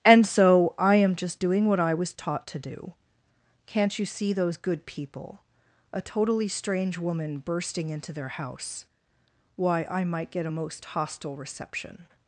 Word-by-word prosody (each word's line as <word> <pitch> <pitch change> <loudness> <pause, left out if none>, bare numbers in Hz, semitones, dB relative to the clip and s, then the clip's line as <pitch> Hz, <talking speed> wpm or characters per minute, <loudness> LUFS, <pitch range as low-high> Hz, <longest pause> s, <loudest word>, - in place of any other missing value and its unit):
"And 230 -1 +12
so 185 -4 +7
I 195 +2 +6
am 195 -2 +5
just 175 0 -5
doing 190 +3 +3
what 200 -3 +4
I 165 -1 +3
was 170 +1 -2
taught - - -5
to - - -8
do. - - -12 0.7
Can't 205 -2 0
you 210 - -1
see 200 +1 -2
those 175 -4 -1
good 170 -2 -4
people, 145 +6 -12 0.5
a 195 - -4
totally 220 +1 0
strange 190 -2 -2
woman 165 -4 -4
bursting 170 +2 -4
into 155 +2 -8
their 145 -3 -7
house? - - -8 0.7
Why, 175 -3 +1
I 185 0 -1
might 165 -2 -4
get 175 -2 -3
a 160 - -4
most 160 0 -7
hostile 155 -2 -5
reception." 175 +6 -10
180 Hz, 165 wpm, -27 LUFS, 165-195 Hz, 0.7 s, And